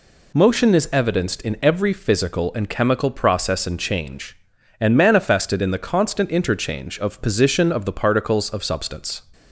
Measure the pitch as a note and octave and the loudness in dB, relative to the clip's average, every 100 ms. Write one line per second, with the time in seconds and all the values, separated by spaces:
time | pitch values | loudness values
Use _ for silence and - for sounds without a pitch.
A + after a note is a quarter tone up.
0 | _ _ _ - G#3 A#3+ A#3 F3 - C#3+ | _ _ _ 4 4 4 4 4 2 0
1 | A#2 F#2+ F2+ - A2+ G#2+ C#3+ E3+ G3+ F#3+ | 0 0 -2 -4 -6 0 0 2 -4 -2
2 | - G2 F2 F2+ E2+ A#2 G#2 - A#2+ B2+ | 0 0 0 -2 -4 -4 -6 -2 0 0
3 | C#3 - A2 F2+ - F#2+ - F2 - F#2 | -2 0 2 2 0 -2 -2 -6 -4 -4
4 | D2 C2+ - - _ _ _ _ A2 B2 | -6 -12 -16 -18 _ _ _ _ 4 6
5 | F#3+ G#3+ - G2 - F#2+ G2 F#2 - F3 | 6 4 2 0 0 -2 -2 -4 -2 -2
6 | G#3+ - G3+ E3+ F3 G2+ - D2 C2 - | -2 -2 -2 0 0 -2 -4 -8 -10 -6
7 | G2+ - A#2+ G#2 C#3 - E3+ C#3+ G2 - | -6 -4 -4 2 2 4 0 0 -4 -2
8 | A2 G#2+ - G#2+ - G2+ - D#2 - D2 | 0 0 0 -2 -2 -8 -6 -6 -8 -10
9 | - - - - _ | -12 -12 -16 -20 _